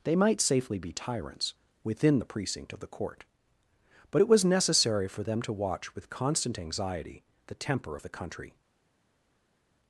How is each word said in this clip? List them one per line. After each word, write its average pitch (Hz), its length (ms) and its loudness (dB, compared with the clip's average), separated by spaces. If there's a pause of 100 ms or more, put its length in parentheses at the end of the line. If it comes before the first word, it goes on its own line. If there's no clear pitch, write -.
They 156 120 2
might 208 260 4
safely 123 380 2
be 85 120 -8
tyrants, 85 600 -6 (300)
within 135 360 4
the 104 80 0
precinct 92 460 -8
of - 80 -14
the - 80 -10
court: - 380 -8 (840)
but 156 120 4
it 226 80 6
was 220 160 8
necessary 139 640 2
for 104 160 -8
them 110 160 0
to 117 140 -6
watch 95 400 -4
with - 160 -14
constant 131 480 -2
anxiety 90 680 -6 (220)
the - 80 -12
temper 107 420 -4
of 73 80 -10
the - 80 -14
country. - 460 -12 (1300)